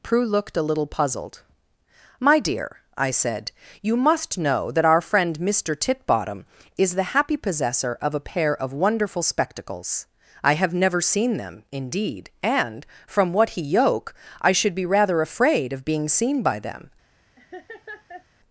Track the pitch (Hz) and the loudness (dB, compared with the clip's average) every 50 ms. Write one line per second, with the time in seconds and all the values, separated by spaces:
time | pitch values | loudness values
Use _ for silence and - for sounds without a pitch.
0 | - - 233 240 247 220 208 202 202 - - 175 156 151 156 151 151 143 - - | 0 2 2 2 2 2 0 0 0 0 -2 -2 0 0 0 0 -2 -2 0 0
1 | 147 135 131 104 76 95 - - _ _ _ _ _ _ _ _ _ _ _ _ | 0 0 0 -4 -8 -10 -12 -18 _ _ _ _ _ _ _ _ _ _ _ _
2 | - - _ _ 240 277 311 311 214 170 123 95 69 - - - _ _ _ - | -20 -20 _ _ 2 4 4 4 2 -2 -4 -4 -6 -8 -12 -18 _ _ _ -4
3 | 135 135 127 - - 123 113 104 110 - _ _ - - - - - 208 226 247 | -2 -2 -2 -2 -2 -2 -2 -4 -8 -10 _ _ -20 -20 -20 -6 -2 -2 0 2
4 | 254 294 330 311 - - - 190 160 143 131 107 85 104 135 160 156 160 160 170 | 4 4 2 2 -2 -8 -4 -2 0 2 2 0 0 0 0 4 6 6 6 4
5 | 165 - - 202 175 170 160 147 175 190 208 - - - 151 - - - 254 - | 4 2 0 2 2 0 -2 -2 -2 -2 -2 -2 -2 -4 -4 -2 0 -2 -2 -2
6 | _ - 127 110 95 98 101 101 - _ _ _ - _ _ - 190 180 175 185 | _ 2 2 2 2 -4 -8 -10 -12 _ _ _ -20 _ _ 0 0 0 2 -2
7 | 185 - - 269 294 - 302 - - 202 170 151 143 120 123 - - 123 120 - | -4 0 0 0 0 0 -4 -2 -2 -4 -2 0 -2 -2 -2 -2 -2 -4 -4 -2
8 | - 147 143 143 - - - 180 160 151 147 - 135 127 135 139 175 208 226 220 | -4 -2 -2 -2 -6 -4 -2 0 0 0 0 -2 -4 -6 -2 0 0 0 2 0
9 | 214 - - 175 165 - - - 127 - - - - - 101 90 92 - - - | -2 -2 -2 -2 -2 -2 0 -2 -2 -2 -4 -14 -10 -10 -10 -10 -8 -8 -8 -8
10 | - _ _ _ _ _ _ - - 139 151 156 185 170 170 180 185 190 170 175 | -8 _ _ _ _ _ _ -2 0 0 2 2 0 0 2 2 2 2 2 0
11 | 170 - - 202 233 254 220 135 101 90 82 107 107 _ - 139 135 127 123 190 | 0 0 0 0 0 0 0 -2 -4 -8 -12 -14 -16 _ -8 -8 -6 -4 -4 -4
12 | 214 175 113 95 87 - _ _ - 214 269 - 135 117 110 120 - - - - | -4 -4 -6 -8 -14 -18 _ _ -2 -2 0 0 -2 -4 -6 -12 -16 -18 -20 -20
13 | - - - 208 190 175 170 202 226 220 - 185 151 139 156 220 277 208 120 113 | -20 -2 0 2 2 2 4 2 2 2 0 -6 -2 0 2 4 4 4 2 0
14 | _ - - - - - - - - 180 190 - - 208 170 185 185 170 190 202 | _ -10 -18 -18 -20 -20 -12 0 2 2 2 4 0 0 0 0 -2 2 4 4
15 | 208 190 175 160 156 - - - 240 302 320 185 135 123 135 131 131 156 156 151 | 4 4 4 0 0 0 2 2 4 4 4 2 0 -2 -6 -6 -2 -2 -2 0
16 | 151 156 - - 226 262 294 277 185 139 110 107 110 113 - - - - _ _ | 0 -2 0 0 0 0 0 2 0 0 0 0 -6 -10 -10 -12 -18 -20 _ _
17 | _ _ _ _ _ _ _ _ _ _ 359 359 - _ 453 415 _ - 415 - | _ _ _ _ _ _ _ _ _ _ -18 -18 -16 _ -20 -20 _ -18 -18 -18
18 | _ _ 349 359 _ _ _ _ _ _ | _ _ -20 -20 _ _ _ _ _ _